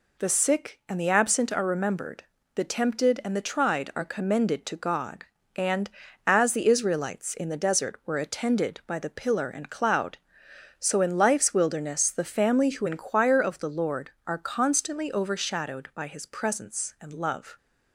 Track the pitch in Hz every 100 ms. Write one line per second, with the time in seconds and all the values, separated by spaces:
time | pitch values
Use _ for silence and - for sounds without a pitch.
0 | _ _ 190 - - 302 - - - 185
1 | 170 190 214 - 240 202 190 185 202 185
2 | - - _ _ _ - 180 - 240 233
3 | 254 247 202 196 - - 254 151 139 -
4 | 165 - 190 220 220 143 - 165 175 165
5 | 127 - - _ _ - 185 190 202 -
6 | - - - 196 240 240 214 240 208 160
7 | 139 - - - 165 156 190 190 131 -
8 | - 151 143 - 240 233 151 - - 165
9 | 156 - 247 208 131 - - - 226 170
10 | 87 - _ _ - - - _ - 202
11 | 180 175 208 285 - 196 165 160 151 143
12 | - - 175 - 214 247 269 269 190 160
13 | - 214 240 262 190 - 160 151 165 135
14 | 143 _ - 165 - - 269 285 - 302
15 | 311 208 196 196 - 180 147 135 - -
16 | 147 151 - - 220 214 - - - _
17 | 156 156 165 - - - _ _ _